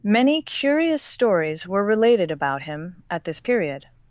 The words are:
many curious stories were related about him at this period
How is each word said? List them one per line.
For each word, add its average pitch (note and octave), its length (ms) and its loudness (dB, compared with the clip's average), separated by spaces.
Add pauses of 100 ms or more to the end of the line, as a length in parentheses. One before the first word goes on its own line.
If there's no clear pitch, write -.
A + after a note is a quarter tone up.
many B3+ 380 4
curious D4+ 640 0
stories E3 640 0
were G3 160 -2
related G#3+ 480 2
about C#3 320 -4
him D#3+ 460 -12
at E3+ 140 -6
this D#3+ 160 -6
period D#3+ 460 -2 (240)